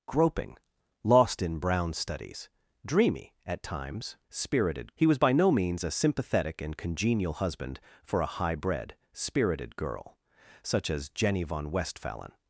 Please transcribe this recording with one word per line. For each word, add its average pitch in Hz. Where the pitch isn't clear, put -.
Groping, 156
lost 120
in 82
brown 87
studies, -
dreamy, 143
at 90
times 73
spirited, 80
he 160
was 156
by 131
no 180
means 90
a 82
sympathetic 101
and 78
congenial 95
husband 67
for 92
a 78
high 85
bred, 76
spirited 80
girl, 60
such -
as 71
Jenny 98
von 76
Westphalen. 55